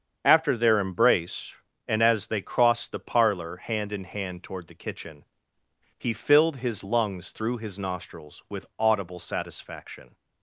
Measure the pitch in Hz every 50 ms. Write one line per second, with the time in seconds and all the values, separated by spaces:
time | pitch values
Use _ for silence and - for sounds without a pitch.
0 | _ _ _ _ _ 135 151 160 - 147 127 110 117 117 110 104 95 95 90 87
1 | 117 123 113 87 85 - - - - - - _ _ _ _ _ _ - 113 110
2 | 117 117 117 104 - - 113 104 92 - - - 120 120 120 - - - - -
3 | _ - - 120 113 110 101 90 85 82 87 90 - - 113 107 104 101 104 98
4 | 92 - - 104 98 92 90 90 - - 98 92 87 - 82 _ - 110 98 -
5 | - 82 76 73 - _ _ _ _ _ _ _ _ _ _ _ _ _ _ _
6 | - 123 107 - - - 147 147 160 165 147 127 131 123 113 98 - 98 117 117
7 | 110 104 95 90 85 - - - 110 117 123 113 113 104 90 98 98 92 92 87
8 | - - - 82 76 76 - - _ _ 101 95 - _ _ - 110 110 110 98
9 | 95 85 90 87 - - 104 92 85 87 - - - - 82 78 - - - -
10 | 67 58 _ _ _ _ _ _